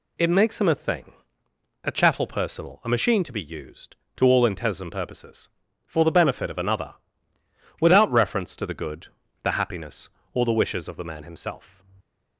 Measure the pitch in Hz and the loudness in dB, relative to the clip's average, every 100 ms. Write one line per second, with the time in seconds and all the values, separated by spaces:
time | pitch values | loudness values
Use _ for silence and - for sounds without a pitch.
0 | _ - 170 180 220 - 190 151 - 80 | _ -2 2 4 2 2 0 0 -2 -6
1 | - _ _ _ _ _ _ _ - - | -8 _ _ _ _ _ _ _ -8 2
2 | 175 - 135 - 90 - 78 69 117 117 | 2 2 -4 -2 -4 -4 -10 -10 -2 0
3 | - 220 175 104 76 78 - - - _ | 2 2 0 -6 -8 -10 -12 -18 -20 _
4 | _ - 127 127 120 98 113 92 90 98 | _ 2 4 6 4 2 -4 -4 -6 -6
5 | 87 - 78 - - _ _ _ _ 160 | -8 -10 -16 -18 -20 _ _ _ _ 2
6 | 160 160 156 - 90 80 92 107 76 - | 4 6 4 2 -4 -2 -2 -2 -4 -10
7 | _ _ _ _ _ _ _ _ 160 190 | _ _ _ _ _ _ _ _ 4 6
8 | 202 120 104 101 90 - 90 85 80 78 | 6 2 2 -2 -6 -6 -6 -4 -6 -6
9 | - _ _ _ - - 98 85 78 - | -14 _ _ _ -4 -2 -4 -6 -10 -12
10 | - _ _ 127 117 110 101 95 85 85 | -14 _ _ -2 0 2 0 -2 -6 -8
11 | 82 80 82 82 107 - - _ _ - | -8 -10 -12 -8 -8 -10 -20 _ _ -20
12 | _ _ _ | _ _ _